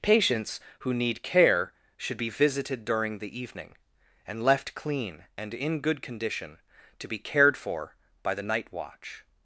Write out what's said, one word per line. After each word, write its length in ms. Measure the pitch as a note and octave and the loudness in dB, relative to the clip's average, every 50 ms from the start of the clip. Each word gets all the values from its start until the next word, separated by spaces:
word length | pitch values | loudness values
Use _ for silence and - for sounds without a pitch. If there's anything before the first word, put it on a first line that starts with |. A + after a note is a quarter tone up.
Patients 580 | - G3+ G#3+ A3+ F#3+ - B2 A2 G#2 - - - - - - _ | 6 6 4 6 6 2 0 0 -2 -6 -10 -12 -14 -20 -20 _
who 160 | - B2+ B2 | -4 -2 0
need 260 | A#2+ A#2+ A#2+ A2+ - | 0 0 0 -2 -4
care 520 | - - - F3+ F3 B2 F#2+ F2 F2+ - _ _ _ _ _ | -8 2 6 6 6 6 6 2 0 -4 _ _ _ _ _
should 220 | _ - - B2+ | _ -10 -8 -6
be 140 | G#2+ A#2 A2+ | -6 -6 -8
visited 540 | G#2+ - C#3+ D3 C3 C#3 C3 - C#3 A#2+ G#2+ | 2 2 2 4 4 -2 -4 -4 -6 -6 -2
during 340 | A2+ A2+ A2 A2 G#2+ G#2+ G2+ | -2 0 0 0 -2 -4 -6
the 200 | A2 F2+ C#2 B2 | -8 -10 -8 -10
evening, 380 | B2 A2+ - F2+ D#2+ E2 - _ _ _ _ _ _ _ _ _ _ | -10 -10 -10 -14 -14 -14 -18 _ _ _ _ _ _ _ _ _ _
and 180 | - G#2+ A2+ A2+ | -10 -8 0 4
left 300 | C3 C3+ C3 - - - | 4 4 4 2 -10 -12
clean 520 | - - D3+ D3 C#3 A#2+ F#2+ D#2+ E2 - _ _ | -8 -6 -4 -4 -4 -4 -6 -10 -14 -20 _ _
and 160 | - G#2+ G#2 A#2 | -10 -8 -8 -8
in 260 | G2 C3+ D#3 E3 D3 | -6 -4 -4 -4 0
good 220 | B2+ D3+ D#3+ D3 | 0 -2 -2 -2
condition 560 | - - B2 G#2+ A2+ G#2+ - - F#2 D#2 D2+ - _ _ _ - - _ _ | -6 -10 -8 -6 -4 -4 -4 -6 -8 -10 -14 -20 _ _ _ -20 -20 _ _
to 100 | _ - | _ -10
be 120 | F#2+ A2+ - | -8 -8 -10
cared 360 | _ - - C#3+ C#3+ C#3+ C#3 | _ -2 6 8 8 8 6
for 400 | - - G#2+ F2 D#2 D2+ - - _ _ _ _ _ _ | 2 -4 -4 -4 -4 -4 -8 -14 _ _ _ _ _ _
by 100 | G2 G2 | -2 0
the 100 | G2 G2+ | 0 -2
night 280 | G#2 A2 A#2 - - | -2 -2 -2 -4 -6
watch. 540 | - E2+ D#2 D2+ - _ - - - - _ _ _ _ _ | -8 -8 -8 -8 -10 _ -14 -14 -14 -14 _ _ _ _ _